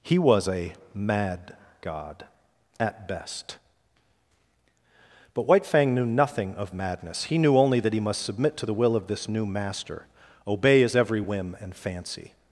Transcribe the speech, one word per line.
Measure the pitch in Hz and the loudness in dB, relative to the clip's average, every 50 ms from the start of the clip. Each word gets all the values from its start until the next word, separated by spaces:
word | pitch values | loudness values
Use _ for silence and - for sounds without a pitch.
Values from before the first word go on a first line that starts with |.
He | _ - 170 185 | _ 2 2 4
was | 175 139 113 101 92 | 6 6 6 6 4
a | 95 92 90 87 82 - - - _ - | -2 -4 -4 -6 -6 -10 -16 -20 _ -8
mad | 98 104 104 104 104 101 95 90 87 87 - - _ - _ _ _ | -6 -2 0 0 0 0 -2 -4 -8 -12 -20 -20 _ -20 _ _ _
god | - 90 80 76 76 78 78 - - _ _ _ _ _ _ _ _ _ _ - | -10 -8 -8 -8 -10 -12 -14 -16 -20 _ _ _ _ _ _ _ _ _ _ -4
at | 113 107 - - 101 | -4 -4 -4 -8 -12
best, | 92 95 82 - - - - - - - - _ _ _ _ _ _ _ _ _ _ _ _ _ _ _ _ _ _ _ _ _ _ _ _ _ _ _ _ _ _ _ _ _ _ _ | -10 -10 -10 -10 -12 -14 -14 -14 -14 -18 -18 _ _ _ _ _ _ _ _ _ _ _ _ _ _ _ _ _ _ _ _ _ _ _ _ _ _ _ _ _ _ _ _ _ _ _
but | 120 117 | -4 4
White | 123 180 202 196 | 4 4 4 4
Fang | - - 151 143 135 123 | 4 2 4 4 4 2
knew | 123 123 | 2 0
nothing | 117 113 127 143 139 - - 98 95 95 | 0 2 2 2 2 0 -6 -6 -6 -6
of | 98 104 98 92 | -10 -10 -10 -8
madness; | 92 95 92 87 - - 85 85 - - | -6 -6 -6 -6 -6 -10 -12 -10 -10 -6
he | - 156 | -2 0
knew | 165 160 147 135 | 2 4 6 6
only | 131 135 135 127 120 | 6 6 4 2 2
that | 107 113 110 | 2 0 0
he | 110 | 0
must | 104 104 104 - - | -2 -2 -4 -4 -6
submit | - 101 107 135 151 - | -8 -4 -2 -2 -2 -2
to | - - | -4 -6
the | 110 107 | -4 -2
will | 104 120 117 113 | 0 2 2 2
of | 110 90 | 0 -2
this | 92 104 - - - | -4 -6 -6 -6 -6
new | 107 110 110 | -4 -4 -4
master, | 101 95 101 101 98 95 - - - 82 80 - _ _ _ - - _ _ _ | -4 -4 -6 -6 -6 -8 -10 -12 -12 -14 -14 -16 _ _ _ -20 -20 _ _ _
obey | 101 104 95 107 139 139 135 | -4 -4 2 4 6 6 6
his | 123 117 110 | 6 4 4
every | 123 117 101 113 107 | 2 2 2 0 -2
whim | 101 92 104 98 92 90 90 - | -2 -4 -4 -4 -4 -8 -10 -12
and | 104 95 92 | -14 -14 -14
fancy. | - - 98 90 90 90 - - - 80 - _ _ _ _ | -10 -8 -8 -8 -8 -10 -12 -14 -14 -16 -20 _ _ _ _